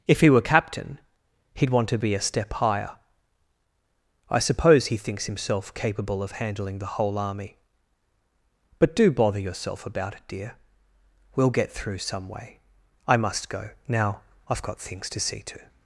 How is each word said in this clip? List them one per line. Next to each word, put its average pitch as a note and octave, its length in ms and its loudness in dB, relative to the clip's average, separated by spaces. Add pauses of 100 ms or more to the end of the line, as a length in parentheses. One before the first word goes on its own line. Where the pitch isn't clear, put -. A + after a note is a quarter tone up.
If - 140 6
he D#3+ 80 10
were B2+ 120 8
Captain, - 580 0 (540)
he'd C#3 160 0
want A#2+ 200 2
to B2 80 0
be G#2+ 160 0
a G2 80 -2
step - 320 -4
higher G#2 380 0 (1400)
I A#2+ 60 4
suppose C#3+ 460 6
he A#2 100 -2
thinks G#2 300 -8
himself G2+ 480 -6
capable G2+ 500 -4
of G2 80 -8
handling G2+ 480 -6
the G2+ 60 -8
whole G2+ 320 -2
army. G2+ 400 -6 (1200)
But E3 160 2
do G#3+ 160 6
bother G#2+ 280 2
yourself G2 460 -8
about G2 300 -8
it, - 140 -20
dear F#2+ 260 -12 (800)
we'll C3 140 4
get A#2+ 220 0
through - 260 -8
some F#2+ 300 -8
way. - 320 -14 (480)
I B2+ 100 6
must A2 320 -2
go, G#2 200 -8 (180)
now G#2+ 340 0 (260)
I've B2 140 -4
got - 180 -8
things - 320 -12
to - 80 -8
see - 240 -6
to." - 160 -14 (260)